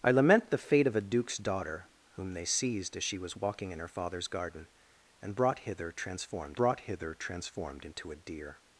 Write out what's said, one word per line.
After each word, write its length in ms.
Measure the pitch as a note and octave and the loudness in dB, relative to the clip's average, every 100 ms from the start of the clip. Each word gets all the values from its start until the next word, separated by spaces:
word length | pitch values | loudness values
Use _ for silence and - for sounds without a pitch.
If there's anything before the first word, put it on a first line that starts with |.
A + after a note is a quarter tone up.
I 80 | B2+ | 8
lament 380 | B2+ D3 A3 - | 8 8 8 6
the 80 | B2+ | -2
fate 300 | - D3 C3+ | 4 6 6
of 80 | |
a 60 | A2 | 2
duke's 360 | G2 A#2+ A#2 - | 2 2 2 -4
daughter, 500 | G#2 F#2+ D#2 D#2+ - _ _ | -2 -2 -2 -8 -12 _ _
whom 180 | - F#2+ | -8 -6
they 120 | F2+ | -6
seized 520 | F2 - B2+ G#2+ F#2 - | -2 0 0 -2 -4 -4
as 60 | |
she 140 | - G2 | -4 -4
was 180 | F2+ | -8
walking 360 | - G2+ G#2 G2 | -2 -2 -2 -8
in 80 | E2 | -6
her 80 | E2 | -8
father's 400 | - F2 F2 - | -6 -4 -4 -6
garden, 400 | F#2 F2 D#2+ D#2+ _ _ _ _ _ | -4 -6 -8 -18 _ _ _ _ _
and 140 | G2+ | -8
brought 240 | G#2 B2+ - | 2 2 2
hither 320 | - F#2+ E2+ | -6 -6 -6
transformed 680 | - G2 F#2 - F#2 D2 D#2+ | -6 -6 -6 -6 -8 -6 2
brought 260 | A#2+ B2+ | 2 2
hither 340 | - F#2 D#2+ | -6 -6 -6
transformed 720 | D#2+ - F2+ - - D#2 C#2+ | -8 -8 -8 -8 -8 -8 -8
into 280 | D#2+ - E2 | -12 -12 -12
a 40 | D2+ | -12
deer." 440 | - D#2 D2 - _ | -10 -10 -10 -14 _